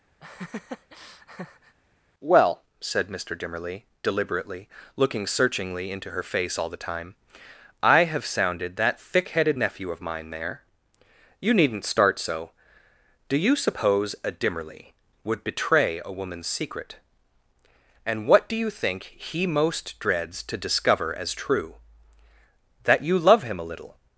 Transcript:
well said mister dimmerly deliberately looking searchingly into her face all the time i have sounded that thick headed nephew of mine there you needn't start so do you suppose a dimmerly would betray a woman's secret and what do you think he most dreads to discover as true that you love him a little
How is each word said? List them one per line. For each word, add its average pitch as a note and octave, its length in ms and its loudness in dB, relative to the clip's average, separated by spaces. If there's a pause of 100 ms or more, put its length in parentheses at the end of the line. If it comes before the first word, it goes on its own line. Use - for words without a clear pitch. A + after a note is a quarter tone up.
(2250)
well C#3 420 6 (180)
said G2 300 -2
mister F#2 240 -8
dimmerly F2 500 -8 (160)
deliberately G2 680 -2 (280)
looking B2 300 0
searchingly F#2+ 640 -2
into G2 200 -8
her F2+ 120 -4
face F#2 340 -2
all E2+ 140 -4
the E2+ 60 -10
time E2+ 380 -8 (680)
i D3 220 8
have D#3 200 -4
sounded F2+ 520 -2
that A2 220 0
thick F3+ 300 0
headed D3 300 0
nephew G2 340 -2
of E2 100 -6
mine D#2+ 300 -8
there E2 320 -8 (800)
you A3 140 2
needn't C3 300 4
start G2 360 4
so E2 320 -6 (760)
do C3+ 80 0
you G#3+ 200 4
suppose G#2 680 2
a G#2+ 80 -4
dimmerly F2+ 640 -6 (300)
would A2 180 -2
betray G#2 640 0
a G2 60 -10
woman's F#2 340 -8
secret - 520 -8 (1080)
and A2 220 -4
what F3 200 6
do A3 60 -6
you A3+ 160 -2
think F#2+ 480 -6
he F3+ 300 -4
most D#3+ 500 -2
dreads F2 460 -4
to - 120 -6
discover F#2 600 0
as F2+ 180 -8
true E2+ 440 -2 (1040)
that B2+ 180 4
you E3+ 160 0
love F#3 240 6
him A2 160 -4
a E2+ 80 -6
little - 320 -12 (200)